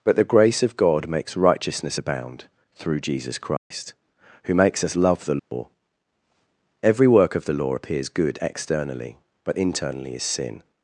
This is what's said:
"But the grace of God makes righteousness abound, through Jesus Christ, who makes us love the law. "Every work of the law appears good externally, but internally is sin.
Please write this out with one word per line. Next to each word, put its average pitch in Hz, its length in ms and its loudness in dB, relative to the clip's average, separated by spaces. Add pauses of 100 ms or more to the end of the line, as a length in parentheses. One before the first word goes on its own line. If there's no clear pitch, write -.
"But 107 120 2
the - 180 2
grace 113 300 6
of 120 140 -4
God 80 300 2
makes 80 300 -6
righteousness 85 600 0
abound, 64 480 -8 (320)
through 76 240 -4
Jesus 65 360 -6
Christ, - 580 -8 (500)
who 90 100 -2
makes 92 300 4
us 82 100 -6
love 90 300 2
the 73 100 0
law. - 360 -8 (1120)
"Every 110 260 6
work 101 260 6
of 85 100 -2
the 78 80 -2
law 69 220 -2
appears 67 360 -6
good 73 320 -2
externally, 67 760 -6 (260)
but - 120 -2
internally 67 580 -4
is 64 80 -10
sin. 57 420 -8 (180)